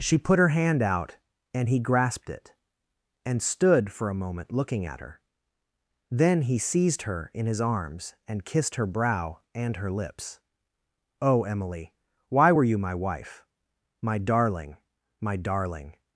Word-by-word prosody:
She 160 - +4
put 185 +5 +4
her 180 -1 +8
hand 165 -2 +2
out 90 -5 -1 0.4
and 125 -1 -1
he 130 0 +3
grasped 125 -3 +1
it, - - -13 0.7
and 125 -2 -2
stood 125 - +4
for 105 +1 -4
a 100 - -5
moment 90 -1 -7
looking 125 -6 -2
at 80 - -10
her. - - -16 0.9
Then 165 +6 +4
he 125 -1 0
seized 175 +7 +1
her 90 -7 -7
in 115 0 -4
his 110 0 -1
arms 90 -8 -3
and 105 -4 -7
kissed 160 -3 -1
her 115 -4 0
brow 95 -6 -2
and 120 -2 -4
her 100 0 -5
lips. 100 +1 -7 0.8
"Oh, 130 -4 +4
Emily, 95 -5 -7 0.3
why 150 +6 +7
were 155 -4 +6
you 115 -3 +3
my 90 -2 -3
wife? 90 -3 -7 0.6
My 110 -2 -1
darling, 100 -8 0 0.4
my 105 -2 -3
darling!" 90 -5 -5
110 Hz, 155 wpm, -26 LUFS, 95-125 Hz, 0.9 s, her